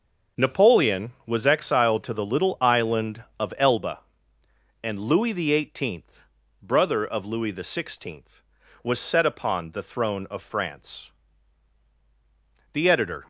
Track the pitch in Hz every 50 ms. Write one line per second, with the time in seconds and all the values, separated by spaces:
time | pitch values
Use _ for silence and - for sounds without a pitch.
0 | _ _ _ _ _ _ _ - 127 127 - - 196 226 254 202 147 110 98 92
1 | 104 120 - _ _ - 117 113 107 139 151 151 - - 147 127 120 117 110 110
2 | - - 113 104 104 101 120 151 185 190 - - 127 123 120 120 117 113 113 113
3 | 110 110 107 113 - _ _ - 110 92 - - 135 139 123 107 90 87 73 -
4 | _ _ _ _ _ _ _ _ _ _ _ _ _ _ _ _ - 113 104 98
5 | 104 117 151 196 233 233 208 180 165 147 147 151 151 - _ - 139 120 92 80
6 | _ _ _ - _ _ _ _ _ _ _ _ 101 92 120 147 180 175 135 110
7 | 104 - 113 107 92 104 110 117 113 110 92 90 92 - - 175 160 - - -
8 | - - 80 71 _ _ _ _ _ _ _ _ _ _ - _ _ 120 123 -
9 | - - - 165 165 151 - - - 113 95 90 85 82 80 101 - - - 127
10 | 117 107 101 98 95 - 104 98 - - - 104 95 82 71 - - - - -
11 | - _ _ _ _ _ _ _ _ _ _ _ _ _ _ _ _ _ _ _
12 | _ _ _ _ _ _ _ _ _ _ _ _ _ _ - 143 165 180 175 135
13 | 107 87 85 71 -